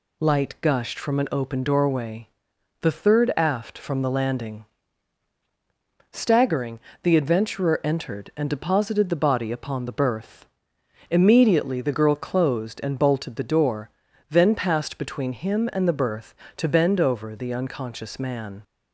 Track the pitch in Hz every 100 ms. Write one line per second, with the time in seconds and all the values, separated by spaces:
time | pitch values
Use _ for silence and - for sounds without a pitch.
0 | _ _ 156 143 139 - 156 131 120 -
1 | - 143 143 139 131 131 131 143 143 131
2 | 113 113 117 _ _ _ _ _ 165 -
3 | 208 226 240 - 160 123 - - - 135
4 | 131 135 135 131 113 107 110 _ _ _
5 | _ _ _ _ _ _ _ _ _ _
6 | _ - - 226 247 151 117 113 - -
7 | 180 160 139 170 214 - 180 160 151 160
8 | - 104 - - 147 139 160 196 214 208
9 | 185 160 151 123 113 120 - 135 123 117
10 | 135 110 - - _ _ _ _ _ _
11 | - 175 190 240 233 165 - 127 123 139
12 | 151 147 - 185 165 117 110 - 139 135
13 | 143 139 - 113 127 156 143 107 107 _
14 | _ _ _ 160 185 214 185 156 147 -
15 | - - 131 123 185 214 226 190 185 143
16 | 123 107 - _ - - 156 160 175 196
17 | 147 117 110 107 123 120 131 - 127 113
18 | 110 - 131 120 107 98 - _ _